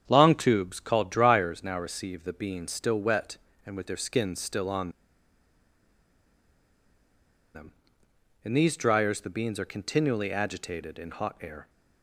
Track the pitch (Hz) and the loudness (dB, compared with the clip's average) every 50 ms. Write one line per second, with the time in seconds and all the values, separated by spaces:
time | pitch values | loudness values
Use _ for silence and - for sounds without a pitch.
0 | _ - 123 135 151 165 151 - - 127 113 101 92 90 - - - - 117 110 | _ 6 8 8 10 8 6 4 4 4 4 4 0 -4 -8 -14 -4 0 0 0
1 | 101 92 - 110 120 120 120 107 90 85 82 - - 95 92 90 87 82 - - | 0 0 2 4 6 6 6 6 2 -2 -6 -8 -8 -6 -6 -6 -6 -8 -8 -8
2 | - 95 90 85 80 90 87 _ 107 98 92 90 85 82 - - - 120 113 107 | -8 -8 -10 -8 -8 -10 -8 _ -8 -6 -6 -8 -8 -10 -10 -4 -2 -2 -2 0
3 | 98 113 110 101 - - - _ _ _ _ _ _ 104 101 95 90 - 95 - | 2 2 0 0 0 -6 -16 _ _ _ _ _ _ -12 -10 -10 -8 -8 -8 -8
4 | - - - 123 110 92 85 - - - - 107 92 92 98 95 92 87 - _ | -8 -2 0 0 0 0 -4 -6 -8 -6 -6 -4 -4 -4 -4 -4 -6 -6 -10 _
5 | _ _ _ _ _ _ _ _ _ _ _ _ _ _ _ _ _ _ _ _ | _ _ _ _ _ _ _ _ _ _ _ _ _ _ _ _ _ _ _ _
6 | _ _ _ _ _ _ _ _ _ _ _ _ _ _ _ _ _ _ _ _ | _ _ _ _ _ _ _ _ _ _ _ _ _ _ _ _ _ _ _ _
7 | _ _ _ _ _ _ _ _ _ _ _ 78 76 - _ _ _ _ _ _ | _ _ _ _ _ _ _ _ _ _ _ -20 -20 -20 _ _ _ _ _ _
8 | _ _ _ _ _ _ _ _ _ 107 117 143 160 165 - - - 120 107 107 | _ _ _ _ _ _ _ _ _ 0 2 2 2 2 0 2 2 4 4 4
9 | 107 104 104 - - 98 87 110 113 117 104 98 95 - - 104 95 - - 151 | 4 2 0 -4 -8 -8 -6 -4 -4 -4 -4 -6 -8 -6 -8 -10 -10 -2 0 2
10 | 156 143 120 104 104 98 95 98 104 98 92 - - - 87 82 78 80 73 - | 2 2 0 0 -2 -2 -2 -2 -2 -2 -4 -10 -8 -8 -8 -8 -8 -10 -12 -12
11 | 85 82 78 - 107 101 - _ - 82 76 76 - _ _ _ _ _ _ _ | -12 -12 -8 -6 -6 -6 -6 _ -14 -12 -12 -14 -16 _ _ _ _ _ _ _